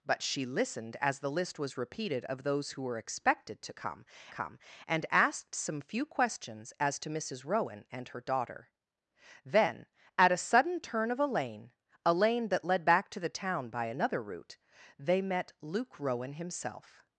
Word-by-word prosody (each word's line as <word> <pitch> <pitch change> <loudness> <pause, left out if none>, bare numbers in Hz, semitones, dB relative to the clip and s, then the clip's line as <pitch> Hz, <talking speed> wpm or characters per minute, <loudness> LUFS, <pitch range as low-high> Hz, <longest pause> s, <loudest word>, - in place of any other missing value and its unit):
But - - +1
she 135 - 0
listened 130 - -3
as 140 -1 +1
the 140 0 -3
list 180 +2 -2
was 140 -2 -5
repeated 130 - -4
of 130 0 -6
those 145 0 -1
who 135 - -9
were 125 -3 -3
expected 110 - 0
to - - -10
come - - -8 0.2
come, - - -7 0.3
and - - 0
asked - - +5
some 145 - -3
few 220 - -3
questions 225 - -2
as 140 -1 +1
to 155 - -6
Missus 155 -4 -5
Rowan 155 - -1
and 125 0 -9
her 125 - -10
daughter. 130 -1 -3 0.7
Then, - - +4 0.3
at 180 -1 +10
a 180 0 0
sudden 330 +9 +6
turn 225 -3 -1
of 245 - -1
a 290 - +5
lane, 120 - -3 0.3
a 170 - +7
lane 220 +5 +3
that 185 -4 +1
led 185 -2 +2
back 170 +4 +6
to 210 - -8
the 165 - -1
town 175 - -3
by 120 0 -3
another 115 - -1
route, - - -12 0.4
they 180 +7 +2
met 185 -2 -2
Luke 205 +8 -5
Rowan 130 0 -2
himself. 170 +1 -8
155 Hz, 180 wpm, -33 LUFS, 130-200 Hz, 0.7 s, at